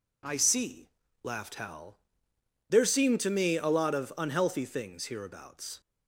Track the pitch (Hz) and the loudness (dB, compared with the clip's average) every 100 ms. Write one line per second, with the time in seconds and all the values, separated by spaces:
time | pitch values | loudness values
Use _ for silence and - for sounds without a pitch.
0 | _ _ 143 143 - 254 226 - - _ | _ _ -6 2 4 2 -2 -10 -20 _
1 | _ _ 120 117 101 - 104 78 87 _ | _ _ -6 -6 -8 -10 -10 -10 -16 _
2 | _ _ _ _ _ _ _ 214 240 277 | _ _ _ _ _ _ _ 4 6 4
3 | 269 233 190 196 180 165 151 160 160 143 | 4 4 2 2 2 2 2 2 2 -2
4 | 127 - 156 147 185 147 123 135 104 85 | -4 -4 -2 2 2 0 -4 -6 -8 -10
5 | - 113 98 85 71 - - - _ _ | -8 -8 -8 -12 -18 -16 -14 -14 _ _